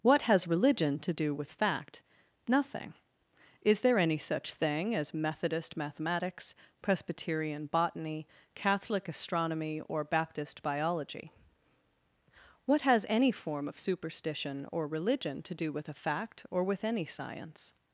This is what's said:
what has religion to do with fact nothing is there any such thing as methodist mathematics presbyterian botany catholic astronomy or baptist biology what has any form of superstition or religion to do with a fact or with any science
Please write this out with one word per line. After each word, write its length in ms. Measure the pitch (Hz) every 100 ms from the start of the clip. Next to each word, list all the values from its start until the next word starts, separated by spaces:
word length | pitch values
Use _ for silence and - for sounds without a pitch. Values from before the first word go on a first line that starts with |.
what 220 | 226 285
has 240 | - 196 170
religion 500 | 165 262 269 151 143
to 140 | -
do 200 | 160 151
with 180 | 143 143
fact 500 | - 208 143 - - _ _ _ _ -
nothing 460 | 262 277 - - - _ _ _ _ - _
is 200 | 208 214
there 180 | 247 233
any 180 | 165 156
such 380 | - 139 -
thing 400 | - 156 147 202
as 180 | 202 147
methodist 640 | 156 156 151 170 160 160 -
mathematics 800 | 147 - 160 175 180 - - - - _
presbyterian 880 | - 190 - 165 - 156 156 147 147
botany 600 | 165 170 165 160 156 151 - _
catholic 520 | - 202 196 - 202 180
astronomy 760 | - - 170 165 160 156 156 -
or 160 | 156
baptist 640 | 147 160 160 - 147 -
biology 680 | 151 143 160 175 139 - 156 _ _ _ _ _ _ _ _ _ _ - - _
what 180 | - 294
has 220 | 269 233 196
any 220 | 220 269
form 360 | - - 147
of 140 | 143 -
superstition 880 | - 180 160 - 160 147 143 139 -
or 160 | 170 151
religion 540 | 156 190 269 160 139
to 120 | -
do 160 | 165 160
with 160 | 143 156
a 60 |
fact 520 | 143 160 151 220 - -
or 120 | 180
with 180 | 185 196
any 220 | 220 233
science 680 | 156 - 135 - 160 - - _ _